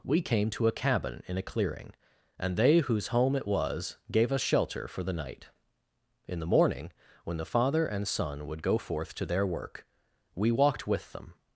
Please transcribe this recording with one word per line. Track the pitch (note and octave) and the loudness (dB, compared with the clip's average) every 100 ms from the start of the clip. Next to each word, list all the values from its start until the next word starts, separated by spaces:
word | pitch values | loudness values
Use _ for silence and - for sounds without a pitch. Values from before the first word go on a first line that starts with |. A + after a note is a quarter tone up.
We | E2+ E3 | 2 0
came | - A2 G#2+ | 2 2 2
to | - A2+ | 2 0
a | |
cabin | - C#3 A2 C2+ A#1 - | 2 0 0 -2 -8 -6
in | F2+ | -4
a | |
clearing, | - A2+ F#2+ - E2 - _ _ _ - | -2 -2 -2 -2 -10 -18 _ _ _ -6
and | F#2 F#2 | -2 4
they | B2 E3 | 6 6
whose | C#3 G#2+ - | 4 0 2
home | A#2+ C3 | 2 2
it | C#3 G2+ | 0 0
was | F#2+ D2 D2 - - - | 0 0 -2 -6 -12 -2
gave | G#2 A#2 | 2 2
us | C3+ | 0
shelter | - C3+ E2+ - G#1+ | 2 2 2 -4 -8
for | - | -6
the | F2+ | -4
night. | E2+ C#2 A1 - _ _ _ _ _ _ _ - | -4 -6 -10 -18 _ _ _ _ _ _ _ -8
In | F2 | -4
the | |
morning, | D#2+ A#2+ E3+ D#2 E2 _ - - | 2 4 4 0 -8 _ -20 -12
when | - E2 | -6 -4
the | |
father | D#2+ A#2 B2+ D#3 | 0 2 2 2
and | E3 G#2 G2+ | 0 -2 -2
son | - D#2 D2 D2 | -2 -2 -4 -6
would | D#2 | -4
go | F#2 A2 | 0 0
forth | - D#2 D#2+ | 0 -4 -4
to | - | -6
their | E2+ F2+ | -2 0
work | G2 D#2+ - - _ _ _ _ _ | 0 -2 -6 -14 _ _ _ _ _
we | - A2 | 0 2
walked | A#2 C#3+ C3 - | 4 2 2 -2
with | F#2+ - | -2 -2
them. | - - - _ | -12 -14 -20 _